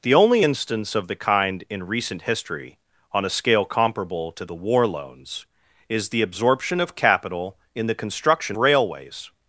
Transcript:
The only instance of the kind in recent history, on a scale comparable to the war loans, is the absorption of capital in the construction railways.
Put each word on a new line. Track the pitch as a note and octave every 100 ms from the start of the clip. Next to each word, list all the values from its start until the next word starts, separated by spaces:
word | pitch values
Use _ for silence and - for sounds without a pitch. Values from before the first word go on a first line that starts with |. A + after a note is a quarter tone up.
The | B2
only | C#3+ A3 A#3+
instance | D3+ C3+ - A2+ G#2
of | A2 F#2
the | G2
kind | - G2+ G2 F#2 -
in | G2+
recent | F2+ A#2 - F#2
history, | - A2+ - D#2 B1+ _ _ _ _
on | G2+
a | F#2+
scale | - B2 A2
comparable | F#2+ - A2+ G#2 F2+ F2 E2
to | - F2
the |
war | E2+ G2 B2 A#2
loans, | D#2 C#2 B1+ C2 - - _ _ _ _
is | A2 F#2+
the | A#2
absorption | G2+ F2 A#2 C3 - F3+
of | F3
capital | - A#2+ F#2+ F#2 F2 F#2 _ _
in | - A2+
the |
construction | A2+ G#2+ - D#3 D#3+ - G#2+
railways. | C3 C#3+ G#2 C#2+ C2+ - - _